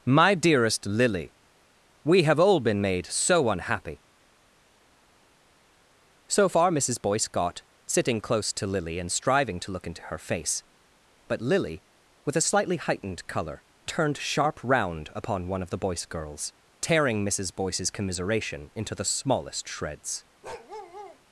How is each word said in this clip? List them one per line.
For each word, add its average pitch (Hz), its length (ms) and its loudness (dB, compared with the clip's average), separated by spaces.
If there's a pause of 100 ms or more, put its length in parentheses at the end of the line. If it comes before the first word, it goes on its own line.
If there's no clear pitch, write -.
"My 160 280 6
dearest 139 540 2
Lily, 101 480 2 (680)
we 170 200 6
have 147 160 4
all 185 200 6
been 107 220 2
made 92 240 0
so 165 440 2
unhappy" 95 520 -4 (2250)
So - 220 4
far 180 220 4
Missus 131 260 0
Boyce 104 300 0
got, 87 340 -2 (240)
sitting 131 340 0
close 110 340 0
to - 120 -4
Lily 87 320 -2
and 87 140 -4
striving 127 480 0
to - 120 -8
look 92 140 -8
into 85 180 -10
her - 140 -8
face; - 460 -4 (640)
but 110 120 -4
Lily, 113 440 -2 (420)
with 139 100 -2
a 160 120 2
slightly 202 300 2
heightened 98 500 -4
colour, 78 360 -6 (220)
turned 147 320 0
sharp - 460 0
round 95 500 0
upon 98 340 -4
one 95 140 -2
of 87 80 -6
the 104 80 -4
Boyce 90 300 -4
girls, 76 440 -8 (300)
tearing 135 420 2
Missus 98 280 -2
Boyce's 92 400 -4
commiseration 92 840 -4
into 110 220 -6
the 101 100 -6
smallest 95 640 -2
shreds. - 580 -8 (1080)